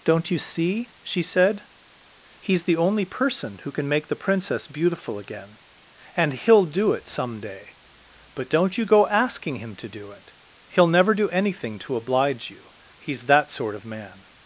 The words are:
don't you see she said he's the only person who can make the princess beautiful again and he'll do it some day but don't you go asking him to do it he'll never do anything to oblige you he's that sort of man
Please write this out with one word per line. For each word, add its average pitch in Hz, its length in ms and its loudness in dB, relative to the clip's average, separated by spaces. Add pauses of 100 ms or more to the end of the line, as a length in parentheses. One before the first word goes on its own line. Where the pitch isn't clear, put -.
don't 165 280 2
you 170 80 0
see 196 500 -2 (140)
she - 180 -2
said 190 420 2 (760)
he's 180 240 0
the 170 120 2
only 190 300 0
person 120 580 -4
who 143 80 -6
can 143 160 -4
make 147 200 0
the 143 80 -2
princess 180 520 -2
beautiful 147 520 -2
again 104 380 -12 (600)
and 151 160 0
he'll 208 320 6
do 165 280 0
it 101 140 -4
some 120 320 -4
day 98 360 -12 (600)
but 131 140 -6
don't 185 280 2
you 233 80 -2
go 208 220 6
asking 208 500 -2
him 110 180 -10
to 113 120 -10
do 101 240 -14
it - 220 -20 (360)
he'll 180 180 4
never 180 260 4
do 202 160 0
anything 180 500 -2
to - 160 -6
oblige 127 540 -2
you - 220 -20 (260)
he's 123 260 -8
that 143 260 4
sort 107 260 -4
of 110 100 -14
man 104 380 -12 (220)